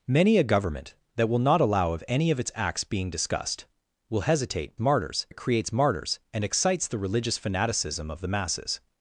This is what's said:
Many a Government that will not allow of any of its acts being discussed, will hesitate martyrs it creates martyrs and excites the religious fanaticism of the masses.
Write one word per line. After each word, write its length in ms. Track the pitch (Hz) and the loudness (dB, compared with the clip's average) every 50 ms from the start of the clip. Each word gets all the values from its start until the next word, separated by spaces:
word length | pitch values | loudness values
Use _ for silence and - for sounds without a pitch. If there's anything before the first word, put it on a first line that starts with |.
| _ | _
Many 300 | - 127 151 180 214 226 | 2 4 4 6 6 6
a 60 | 196 147 | 6 6
Government 520 | 107 107 98 101 85 73 67 - - - _ _ _ _ | 4 2 2 2 0 -6 -6 -10 -14 -20 _ _ _ _
that 140 | - 113 110 | 0 2 2
will 100 | 117 120 | 2 2
not 220 | 123 139 160 175 | 4 4 4 4
allow 300 | 151 107 104 98 90 82 85 | 4 4 4 2 2 2 0
of 100 | 82 - | -2 -2
any 240 | - 123 135 160 165 | -2 0 2 2 2
of 80 | 151 123 | 2 0
its 120 | 117 - - | -2 -4 -4
acts 280 | 113 104 87 - - - | -2 -4 -2 -2 -4 -6
being 260 | _ 110 98 92 90 | _ -2 -2 -2 -2
discussed, 560 | 78 80 - - 90 - - - - - - _ _ _ _ _ _ _ _ _ | -4 -4 -4 -2 -2 -4 -2 -6 -8 -8 -10 _ _ _ _ _ _ _ _ _
will 120 | 113 104 | -2 0
hesitate 540 | 90 147 165 151 127 - - 90 76 - _ - | 2 2 2 2 0 -4 -4 -4 -6 -6 _ -2
martyrs 480 | 110 135 147 123 82 60 - - - | 0 2 2 2 0 -4 -6 -8 -10
it 80 | _ - | _ -18
creates 360 | - - 131 120 113 104 - | -8 -2 0 0 0 0 -2
martyrs 480 | 110 120 143 143 104 71 58 - - - _ _ | 0 2 2 2 0 -2 -4 -6 -8 -8 _ _
and 120 | - 110 104 | -4 -4 -2
excites 440 | 101 - - - 185 190 175 - | -2 -2 0 0 0 0 0 -4
the 100 | - - | -6 -4
religious 400 | 107 98 95 101 120 117 120 - | -4 -2 0 -2 -2 -2 -2 -6
fanaticism 720 | - - 107 95 92 107 117 107 - - 78 76 80 78 78 | -4 -4 -4 -2 0 0 0 -2 -4 -4 -4 -6 -6 -6 -8
of 100 | 78 82 | -8 -6
the 80 | 92 | -4
masses. 540 | 90 101 101 95 82 - - - - - - _ _ _ _ | -4 -4 -4 -4 -4 -6 -8 -8 -10 -10 -10 _ _ _ _